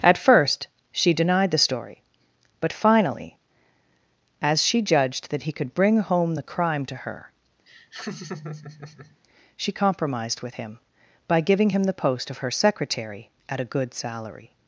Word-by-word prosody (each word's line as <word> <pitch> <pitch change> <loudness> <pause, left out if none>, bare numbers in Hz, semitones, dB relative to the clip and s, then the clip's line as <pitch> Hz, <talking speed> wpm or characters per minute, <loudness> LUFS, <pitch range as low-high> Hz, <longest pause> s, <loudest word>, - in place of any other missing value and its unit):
At 175 0 +8
first 235 - +5 0.2
she 175 -2 +3
denied 180 +4 +2
the 155 - +1
story, 130 -4 +1 0.6
but 165 0 -2
finally, 220 -2 +2 1.0
as 150 +1 +3
she 235 0 +3
judged 140 - +1
that 145 - -5
he 155 - -4
could 145 -4 -8
bring 205 +5 +4
home 175 -5 0
the 145 - -5
crime 155 -3 -3
to 130 0 -10
her, - - -12 2.3
she 205 - -3
compromised 150 - -2
with 125 0 -10
him 110 +1 -12 0.5
by 165 -1 +3
giving 200 +5 +3
him 195 0 0
the 190 0 0
post 135 -5 -2
of 135 - -10
her 125 -2 -5
secretary 115 - -1 0.2
at 135 -1 -5
a - - -4
good 130 0 -4
salary. 115 0 -10
155 Hz, 145 wpm, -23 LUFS, 130-185 Hz, 2.3 s, At